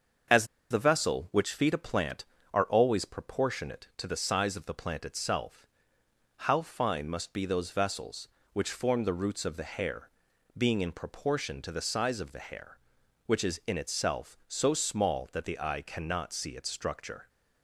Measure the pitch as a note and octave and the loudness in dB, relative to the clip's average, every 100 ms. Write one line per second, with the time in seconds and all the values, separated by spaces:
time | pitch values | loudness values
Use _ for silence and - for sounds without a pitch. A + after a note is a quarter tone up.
0 | _ _ _ A#2 A2 _ _ A2 C#3 D#3+ | _ _ _ 6 6 _ _ 4 4 4
1 | - C2+ E2 G2+ - - C#3+ - - G#2+ | 2 0 2 2 2 2 2 2 0 0
2 | D2+ C2+ - _ _ G#2 - G#2+ B2+ G#2 | 0 -4 -14 _ _ 2 6 6 6 4
3 | - - - - C3 - C#2+ - - - | 0 -10 -6 0 0 0 -8 -10 -14 -12
4 | F#2+ E2+ - F#2+ G2+ F#2 D#2+ - F2+ D2+ | -6 -4 0 2 0 -2 -8 -6 -4 -4
5 | - - - F2+ A1+ - _ _ _ _ | -6 -6 -2 -2 -2 -16 _ _ _ _
6 | _ _ _ _ - D3+ E3 - A#2 D#2+ | _ _ _ _ 0 0 -2 -2 0 0
7 | D2+ E2+ - G2+ F#2+ F2+ F2 - G2 - | -2 -6 -4 -6 0 0 0 0 0 -2
8 | A1+ - - _ _ G#2 F#2+ - B2 B2 | -10 -12 -16 _ _ -2 -2 0 0 2
9 | G2+ F2 G2+ - F2 D#2+ D#2 - F2 A1+ | 2 0 -2 -2 -6 -6 -8 -4 -4 -6
10 | - _ _ _ _ - A#2+ A2 F2 - | -14 _ _ _ _ 0 2 2 -2 -4
11 | E2 - C#3+ C#3+ - C#2 - E2 - A2 | -12 -4 -2 -2 -4 -8 -6 -6 -4 -2
12 | A#2+ A#2 D2+ - - - - - _ _ | -2 -2 -8 -10 -12 -14 -14 -20 _ _
13 | _ _ - A2 F#2+ E2+ - F2 C#2 - | _ _ 0 2 2 -2 -4 -4 -2 0
14 | F#2 C2+ - - _ - C3+ D3+ - G#2+ | 0 0 -6 -20 _ 2 2 2 -2 2
15 | G2 C#2 C2+ E2 E2+ E2 D2+ D2 - - | 2 2 -4 -6 -4 -4 -4 -4 -6 -8
16 | D#2+ F2+ C#2+ - D2+ B1+ - - E2 D2 | -2 -4 -4 -8 -8 -8 -10 -4 -4 -4
17 | - - - _ _ _ | -10 -14 -16 _ _ _